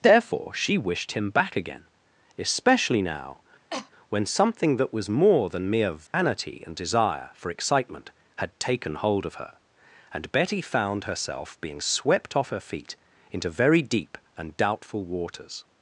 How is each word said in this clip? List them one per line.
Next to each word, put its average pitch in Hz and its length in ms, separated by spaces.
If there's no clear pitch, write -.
Therefore 208 540
she - 220
wished 92 340
him 104 180
back 170 260
again, 76 280
especially - 640
now, 73 400
when 107 160
something 180 520
that 127 160
was 107 160
more 139 400
than 92 200
mere 104 240
vanity - 720
and 82 100
desire 87 580
for - 160
excitement - 600
had - 220
taken 123 380
hold 101 300
of - 80
her, - 180
and 80 200
Betty 185 280
found 104 440
herself 76 560
being 73 200
swept - 540
off 139 160
her 101 100
feet - 360
into 92 200
very 143 320
deep 110 360
and 82 200
doubtful 107 480
waters. 87 600